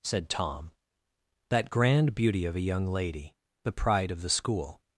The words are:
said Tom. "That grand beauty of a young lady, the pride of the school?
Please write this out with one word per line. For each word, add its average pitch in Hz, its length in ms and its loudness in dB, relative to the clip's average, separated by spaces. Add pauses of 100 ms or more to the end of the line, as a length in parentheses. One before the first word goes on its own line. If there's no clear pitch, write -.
said 90 260 -2
Tom. 78 420 -4 (760)
"That 117 220 0
grand 135 440 4
beauty 98 320 2
of 85 100 -2
a 92 40 -2
young 92 260 0
lady, 87 500 -4 (280)
the 113 80 -2
pride 95 400 0
of 85 120 -6
the 87 60 -6
school? 87 520 -2 (160)